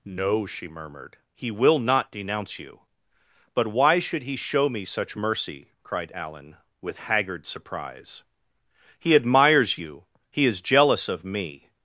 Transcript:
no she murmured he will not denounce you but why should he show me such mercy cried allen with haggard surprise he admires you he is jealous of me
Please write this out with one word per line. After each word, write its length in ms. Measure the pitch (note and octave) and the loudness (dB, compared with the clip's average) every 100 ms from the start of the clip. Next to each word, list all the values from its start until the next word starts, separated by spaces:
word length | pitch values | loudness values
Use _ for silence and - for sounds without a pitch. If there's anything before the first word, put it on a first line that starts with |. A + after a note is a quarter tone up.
no 420 | G2+ F#2 F#2+ G#2+ | -10 -4 0 0
she 220 | G2 - F2 | 0 -8 -12
murmured 500 | D#2+ D#2 C#2+ C2+ - _ | -12 -12 -14 -18 -20 _
he 160 | _ B2 | _ -8
will 280 | G#2 C3+ D#3 | 2 4 4
not 320 | A#2 C3 - | 2 2 0
denounce 480 | G#2+ G2 G#2+ G2 - | -10 -6 -6 -6 -10
you 220 | C#2 - _ _ _ _ _ _ _ | -14 -18 _ _ _ _ _ _ _
but 140 | - A2+ | -2 0
why 320 | A2 C#3+ F3 | 2 4 4
should 240 | E3+ D#3 | -2 -6
he 120 | B2+ | -6
show 340 | C3 - C#3 C#3+ | -8 -2 0 0
me 160 | A#2 | -2
such 300 | F#2 - G2+ | -6 -6 -6
mercy 560 | G#2+ G#2+ A2 - C#2+ - _ | -4 -2 -2 -6 -12 -18 _
cried 280 | - F#2 E2 | -6 -6 -6
allen 440 | F2+ D#2+ D2+ C#2+ - _ _ | -10 -10 -12 -18 -20 _ _
with 180 | F2+ - | -10 -10
haggard 480 | - G#2+ F#2+ F2 - | 0 0 0 -8 -10
surprise 760 | - - F2 C#2 C2 - - _ _ _ _ _ _ _ _ | -12 -10 -10 -10 -14 -18 -18 _ _ _ _ _ _ _ _
he 180 | E3+ D3+ | 4 4
admires 600 | A#2+ C3 D3 D#3 A2 - | 6 6 8 6 4 -2
you 260 | D#2+ C#2+ _ _ _ | -8 -14 _ _ _
he 160 | - C3+ | 0 0
is 140 | F#2+ | 0
jealous 480 | - C3+ C#3+ A#2 - | 2 4 6 2 0
of 160 | F2+ | -6
me 460 | F#2 G#2 E2+ C#2+ _ _ | -4 -6 -6 -10 _ _